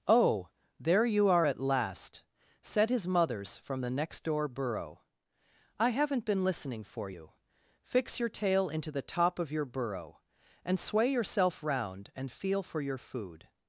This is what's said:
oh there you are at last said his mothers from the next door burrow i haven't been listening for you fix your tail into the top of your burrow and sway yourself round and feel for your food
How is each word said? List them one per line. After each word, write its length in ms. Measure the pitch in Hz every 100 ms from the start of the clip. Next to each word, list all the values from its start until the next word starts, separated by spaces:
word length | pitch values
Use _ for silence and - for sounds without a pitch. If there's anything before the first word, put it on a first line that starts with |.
| -
oh 420 | 240 185 107 92 _ _ _
there 260 | 131 190
you 220 | 240 208 202
are 180 | 175
at 140 | 160 -
last 640 | 135 135 104 90 - - _ _ _ _
said 260 | - 214 208
his 160 | 247
mothers 520 | 175 180 156 107 101 -
from 240 | - 131
the 100 | 123
next 320 | 127 160 -
door 240 | 160 151 147
burrow 540 | 123 131 104 80 82 _ _ _ _ _ _ _ _
i 120 | 240
haven't 360 | 233 294 269
been 200 | - 196
listening 400 | 185 180 139 113
for 260 | 107 - 98
you 240 | 90 80 _ _ _ _ _
fix 380 | _ 247 254 -
your 100 | 233
tail 400 | - 202 190 185
into 220 | 156 151
the 100 | 139
top 360 | - - 175 175
of 140 | 156
your 120 | 151
burrow 540 | 139 131 117 95 80 - _ _ _ _
and 160 | - 185
sway 260 | - 208 247
yourself 560 | 269 214 - 185 -
round 480 | 151 135 101 95 104
and 160 | - 135
feel 320 | - 196 196
for 200 | 185 160
your 160 | 139 131
food 500 | - 127 95 82 - _